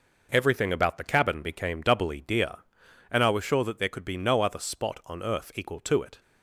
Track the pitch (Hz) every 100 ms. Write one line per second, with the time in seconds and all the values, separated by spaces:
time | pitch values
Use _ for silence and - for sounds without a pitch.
0 | _ _ _ 123 131 123 98 85 85 -
1 | - 143 135 80 80 - 90 80 117 117
2 | 87 71 71 113 90 - _ _ - -
3 | _ 120 117 104 - 139 113 107 98 -
4 | 92 90 101 127 104 - - - 113 -
5 | - 85 101 95 - - - 85 - 139
6 | 65 - _ _